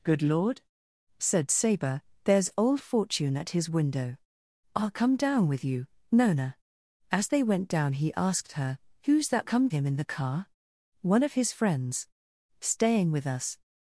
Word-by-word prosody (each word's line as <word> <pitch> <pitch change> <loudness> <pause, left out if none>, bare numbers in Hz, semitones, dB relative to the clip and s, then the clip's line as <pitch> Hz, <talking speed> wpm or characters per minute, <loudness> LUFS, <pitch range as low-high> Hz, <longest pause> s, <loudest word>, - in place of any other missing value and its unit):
"Good 160 -2 +2
lord," 170 - +1 0.6
said 165 -9 +2
Sabre, 155 - +2 0.2
"there's 195 -1 +4
old 260 +7 +3
Fortune 195 - -1
at 145 - -5
his 170 -2 -1
window. 140 -6 -1 0.6
I'll 210 0 -1
come 245 +5 +2
down 270 - +2
with 135 -2 -3
you, 130 -1 -3 0.2
Nona." 175 - +3 0.6
As 190 +2 +2
they 290 -2 +2
went 195 -5 0
down 150 -6 0
he 150 +3 -2
asked 185 -1 -1
her, 135 -2 -4 0.3
"Who's 295 +1 +4
that 245 -5 -1
come 250 +3 +2
him 140 -1 -1
in 140 0 -1
the 150 - -3
car?" 145 +8 -4 0.5
"One 205 +8 +4
of 295 - -1
his 250 -4 +2
friends. 130 - -1 0.5
Staying 225 -7 +2
with 145 -2 -2
us." 130 -1 -4
180 Hz, 160 wpm, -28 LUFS, 140-225 Hz, 0.6 s, there's